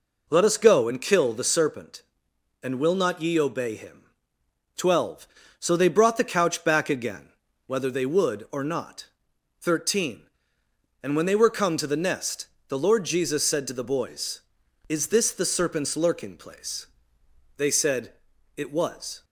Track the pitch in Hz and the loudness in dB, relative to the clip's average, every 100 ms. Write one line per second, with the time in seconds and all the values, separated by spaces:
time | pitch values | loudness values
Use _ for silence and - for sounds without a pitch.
0 | _ _ _ 160 202 - 220 165 113 127 | _ _ _ 4 4 6 6 6 2 -4
1 | - 196 127 110 117 170 151 - 80 - | 2 4 4 0 0 2 0 -2 -18 -20
2 | _ _ _ _ _ _ 131 127 160 185 | _ _ _ _ _ _ -8 0 0 2
3 | 180 175 160 165 143 120 120 107 95 73 | 0 0 0 0 0 -2 -6 -8 -14 -20
4 | _ _ _ _ _ _ _ - 180 170 | _ _ _ _ _ _ _ -2 2 2
5 | 107 - - _ - _ - 170 180 151 | 0 -8 -20 _ -20 _ -2 2 4 6
6 | 226 226 - 180 170 - 165 156 147 135 | 4 4 -2 0 0 0 2 2 0 -4
7 | 117 87 69 _ _ _ - 131 131 127 | -4 -10 -18 _ _ _ -8 -4 -2 -2
8 | 131 180 156 104 107 143 143 165 - - | 0 2 0 -2 -8 -6 -4 -4 -8 -16
9 | - _ _ _ _ _ - 160 - 202 | -20 _ _ _ _ _ 0 0 0 -2
10 | 156 101 _ _ _ _ _ _ _ _ | -2 -8 _ _ _ _ _ _ _ _
11 | 131 147 175 208 226 220 196 156 143 147 | -2 0 2 4 4 4 -2 -2 -2 -2
12 | 180 143 - - - _ _ 135 170 220 | -2 -4 -6 -10 -14 _ _ -2 2 2
13 | 147 170 151 143 - 151 131 127 127 135 | 2 -2 0 -2 0 -2 -4 -8 -4 -4
14 | 101 - - - _ _ _ _ _ 156 | -4 -8 -10 -12 _ _ _ _ _ -6
15 | - 220 226 - 175 - 175 160 139 151 | 2 2 2 -2 -2 0 0 -2 -4 0
16 | 170 - 104 85 - 80 - - - _ | 0 0 -8 -14 -20 -16 -12 -12 -14 _
17 | _ _ _ _ _ - 143 - 151 127 | _ _ _ _ _ -4 0 2 0 -2
18 | 117 _ _ _ _ - 147 147 143 - | -6 _ _ _ _ -10 -4 -2 -2 -4
19 | - - _ | -14 -16 _